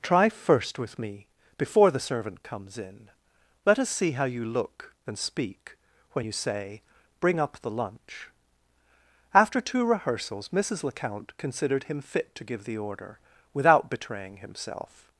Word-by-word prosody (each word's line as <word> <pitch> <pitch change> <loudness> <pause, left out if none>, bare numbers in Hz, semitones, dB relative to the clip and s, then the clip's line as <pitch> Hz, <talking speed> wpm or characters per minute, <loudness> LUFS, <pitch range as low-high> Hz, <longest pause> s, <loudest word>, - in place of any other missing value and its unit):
Try 185 +4 +6
first 215 -9 +2
with 120 -4 -7
me 105 -3 -9 0.3
before 205 -4 +7
the 135 - -2
servant 110 -8 -5
comes 95 -1 -12
in. 100 +2 -13 0.6
Let 205 +1 +9
us 265 -4 +1
see 185 -4 +1
how 140 0 -1
you 125 -3 -2
look 115 0 -5
and - - -8
speak - - -5 0.4
when - - -2
you 110 - -7
say, 100 +1 -4 0.4
'Bring 175 -2 +3
up 145 - -2
the - - -5
lunch.'" 110 -3 -8 1.0
After 215 +6 +7
two 245 +1 0
rehearsals, 125 - -1
Missus 200 -2 -1
Lecount 105 -6 -6
considered 135 -1 -1
him 150 -2 -6
fit - - -4
to - - -12
give 115 -5 -8
the 115 -2 -5
order, 105 -1 -9 0.3
without - - +7
betraying 100 0 -8
himself. - - -10
125 Hz, 155 wpm, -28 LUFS, -, 1.0 s, Let